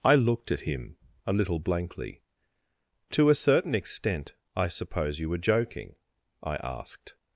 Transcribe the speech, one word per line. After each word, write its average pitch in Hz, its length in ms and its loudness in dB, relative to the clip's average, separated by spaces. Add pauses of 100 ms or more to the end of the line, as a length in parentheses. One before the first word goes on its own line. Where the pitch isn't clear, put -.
I 135 120 6
looked 117 360 2
at 73 100 -2
him 65 360 -6 (280)
a - 80 0
little 98 260 0
blankly. 85 600 -4 (880)
"To 147 180 6
a 147 60 8
certain 143 400 2
extent 90 580 -4 (220)
I 95 120 0
suppose 78 520 -4
you 80 100 -2
were 87 80 -2
joking?" 107 580 0 (460)
I 76 160 -4
asked. - 580 -10 (200)